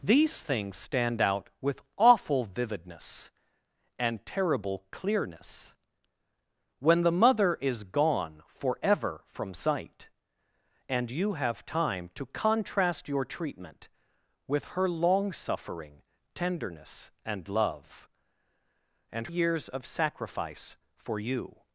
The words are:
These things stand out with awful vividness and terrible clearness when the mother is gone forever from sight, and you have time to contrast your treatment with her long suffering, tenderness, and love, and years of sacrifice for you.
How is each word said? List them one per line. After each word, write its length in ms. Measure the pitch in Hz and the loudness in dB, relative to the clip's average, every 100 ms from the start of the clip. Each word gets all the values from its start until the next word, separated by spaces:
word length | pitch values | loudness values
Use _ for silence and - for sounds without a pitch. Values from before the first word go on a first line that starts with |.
These 360 | 139 262 311 - | 4 4 4 0
things 380 | - 120 101 - | -2 -2 -2 -8
stand 440 | - 131 120 113 | -2 2 2 4
out 300 | 101 98 - _ | 2 2 -4 _
with 220 | 135 131 _ | -4 -4 _
awful 480 | - 226 233 - 139 | 4 6 6 4 0
vividness 840 | 107 95 120 98 90 85 - - - _ _ _ _ _ _ - | 0 -2 -2 -4 -6 -12 -12 -12 -14 _ _ _ _ _ _ 0
and 260 | 120 113 | 0 0
terrible 600 | - - 185 131 98 95 _ | -4 0 2 2 0 -4 _
clearness 880 | - 185 214 113 82 - - - _ _ _ _ _ _ _ _ _ _ _ | -6 -2 -2 -2 -8 -12 -12 -14 _ _ _ _ _ _ _ _ _ _ _
when 240 | 139 170 | 4 6
the 80 | 170 | 6
mother 420 | 170 240 220 190 170 | 6 6 6 2 2
is 220 | 139 117 | -2 -2
gone 580 | 98 143 156 117 82 78 - | -2 2 2 2 -2 -8 -20
forever 760 | - 135 117 165 190 110 80 _ | -2 -2 0 0 2 0 -6 _
from 260 | - 101 | -8 -6
sight, 560 | 90 156 143 82 _ - _ _ _ _ _ _ _ - | -4 -2 -2 -6 _ -20 _ _ _ _ _ _ _ -4
and 220 | 127 120 | -2 -2
you 220 | 135 208 | -2 -2
have 340 | 156 131 113 - | 0 -2 -4 -4
time 420 | 165 147 92 87 | 0 0 -2 -6
to 100 | - | -10
contrast 840 | 135 - 214 220 214 - 180 170 - | -10 -2 0 0 0 0 2 0 -2
your 180 | 139 | -2
treatment 640 | 131 - 160 80 87 - - _ _ _ _ _ - | -2 -4 -6 -6 -14 -14 -20 _ _ _ _ _ -2
with 180 | 143 - | -2 -2
her 160 | - 185 | -2 0
long 420 | 165 170 196 202 | 2 2 4 0
suffering, 720 | - - 95 - 85 76 73 _ _ _ | -4 -4 -4 -4 -8 -10 -16 _ _ _
tenderness, 800 | - 180 175 110 80 - - - _ | -4 -2 -2 -4 -6 -14 -16 -16 _
and 240 | 113 104 87 | -6 -6 0
love, 640 | 104 101 76 - - - _ _ _ _ _ _ _ _ _ _ | 2 2 0 -14 -20 -20 _ _ _ _ _ _ _ _ _ _
and 160 | 113 | -8
years 420 | 113 170 170 165 - | -6 0 0 0 -4
of 200 | 131 - | -10 -8
sacrifice 920 | - 156 - 110 - 80 - - - _ | -2 -2 -2 -6 -4 -6 -8 -14 -16 _
for 240 | _ - 107 | _ -6 -4
you. 420 | 110 127 82 82 _ | -2 -4 -6 -14 _